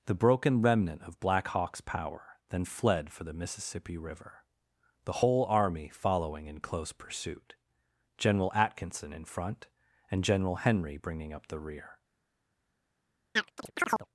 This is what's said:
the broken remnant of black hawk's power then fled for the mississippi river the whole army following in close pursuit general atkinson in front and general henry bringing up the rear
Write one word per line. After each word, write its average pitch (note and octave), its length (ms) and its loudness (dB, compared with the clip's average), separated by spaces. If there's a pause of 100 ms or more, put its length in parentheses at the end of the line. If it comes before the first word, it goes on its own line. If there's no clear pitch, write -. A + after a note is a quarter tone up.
the G#2 80 2
broken B2 480 6
remnant G#2+ 400 4
of - 160 -14
black F#2+ 300 2
hawk's - 320 -2
power - 580 -8 (100)
then F#2 160 -2
fled E2+ 460 0
for - 120 -14
the D#2+ 120 -8
mississippi E2+ 640 -8
river D#2+ 460 -12 (600)
the - 160 -2
whole B2+ 260 4
army F2+ 440 2
following D#2 580 -2
in D2+ 140 -12
close D#2+ 320 -6
pursuit - 640 -12 (640)
general G2+ 380 4
atkinson F#2+ 580 0
in D#2+ 120 -12
front F2+ 420 -6 (420)
and F#2 140 0
general F#2+ 340 2
henry F2 400 0
bringing D#2 380 -8
up D2 140 -14
the D#2 100 -8
rear D2+ 400 -12 (2250)